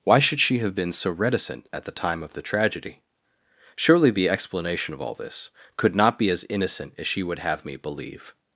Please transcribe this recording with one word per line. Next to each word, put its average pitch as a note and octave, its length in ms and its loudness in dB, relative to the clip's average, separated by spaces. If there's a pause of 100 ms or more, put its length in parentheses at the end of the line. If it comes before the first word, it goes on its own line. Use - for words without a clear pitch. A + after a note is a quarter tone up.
Why G#2+ 160 8
should C#3 200 0
she B2+ 200 2
have G#2 140 -2
been F2+ 200 -2
so - 180 -2
reticent F2+ 600 -2
at D2+ 140 -10
the - 60 -8
time E2 320 -4
of D2 100 -14
the D2 80 -10
tragedy? G#2 600 -4 (760)
Surely E3 340 6
the F#2+ 200 2
explanation F2 680 -2
of C2+ 60 -12
all - 120 -6
this - 380 -8 (260)
could G2 180 2
not G#2+ 220 4
be G#2 120 2
as F2 200 -2
innocent F#2 480 -4
as D#2+ 100 -8
she - 160 -2
would E2+ 160 -4
have D#2 260 -4
me C#2+ 100 -8
believe. - 580 -10 (220)